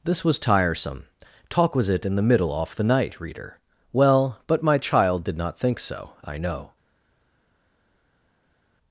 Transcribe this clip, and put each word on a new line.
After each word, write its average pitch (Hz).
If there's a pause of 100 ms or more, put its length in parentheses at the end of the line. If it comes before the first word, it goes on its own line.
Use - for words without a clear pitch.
This -
was 160
tiresome 82 (460)
talk 170
was 110
it 90
in 98
the 101
middle 104
off 80
the 107
night, 120
reader? - (340)
Well, 135
but 156
my 151
child 92
did 85
not 85
think 127
so, - (120)
I 76
know. 80 (2250)